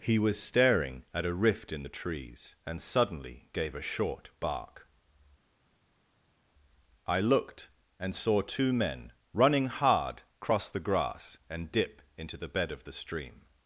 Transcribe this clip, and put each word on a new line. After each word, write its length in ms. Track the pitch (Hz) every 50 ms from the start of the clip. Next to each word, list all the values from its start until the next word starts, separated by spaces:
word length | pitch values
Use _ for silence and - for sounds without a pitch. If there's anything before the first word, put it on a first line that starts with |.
| -
He 140 | - 113
was 240 | 110 104 107 101 -
staring 640 | - - - 120 127 131 117 87 71 65 65 65 - _ -
at 140 | 87 82
a 60 | 87 87
rift 380 | 90 104 113 98 - - -
in 120 | 80 71
the 80 | 69 67
trees 680 | - - - 87 82 73 64 58 60 - - - - _ _
and 160 | 85 82 80
suddenly 680 | - - - 127 120 - 82 73 67 64 60 60 - _
gave 220 | - 92 80 78 69
a 80 | 71
short 480 | 71 - - - 107 85 67 - _ - _ _
bark. 480 | 82 80 71 62 53 - _ - - _ _ _ _ _ _ _ _ _ - _ _ _ _ _ _ _ _ _ _ _ _ _ _ _ _ _ _ _ _ _ _ _ _ _ _ _ _ _ _ _ _ _ _
I 140 | - 87 95
looked 500 | 101 117 135 127 - - - - - - _ _ _ _ _ _
and 160 | 92 95 95
saw 280 | - - 113 107 101
two 280 | 98 - - - 135 131
men, 420 | 127 120 107 80 67 62 58 62 - _ _ _
running 360 | - 104 123 143 147 139 131 127
hard, 540 | - - 147 135 113 82 71 64 58 - - _ _ _
cross 280 | - - 113 101 - -
the 180 | - 98 80
grass 520 | 101 98 87 73 60 - - - - - - _ _
and 220 | 82 82 85 80
dip 320 | - 117 98 - - - - _ _ -
into 180 | 80 80 -
the 120 | 73 85 73
bed 220 | - 95 87 80
of 140 | 76 67 -
the 80 | 73
stream. 540 | 69 - - - 85 80 69 62 57 - - _ _ _ _